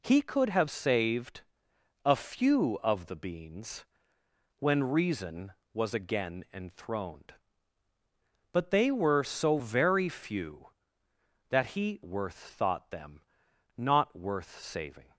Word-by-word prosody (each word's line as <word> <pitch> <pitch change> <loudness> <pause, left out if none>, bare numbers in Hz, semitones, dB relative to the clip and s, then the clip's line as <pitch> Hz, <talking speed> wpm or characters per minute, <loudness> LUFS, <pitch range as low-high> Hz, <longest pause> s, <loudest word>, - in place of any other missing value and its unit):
He 275 +4 +6
could 270 -3 +1
have 185 -7 +3
saved 120 -2 +1 0.6
a 140 0 +6
few 270 - +2
of 105 -5 +1
the - - -9
beans 85 +4 -11 0.7
when 145 0 +3
reason 125 - -1 0.2
was 110 0 -2
again 95 -4 -4
enthroned, 95 0 -9 1.2
but 175 0 0
they 220 +7 +5
were 150 - +4
so 155 +2 +1
very 170 - +3
few 90 - -8 0.8
that 130 0 +4
he 205 +1 -4
worth 95 -1 -7
thought - - -2
them 75 0 -13 0.5
not 140 +2 +3
worth 95 +1 -7
saving. - - -9
120 Hz, 110 wpm, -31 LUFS, -, 1.2 s, He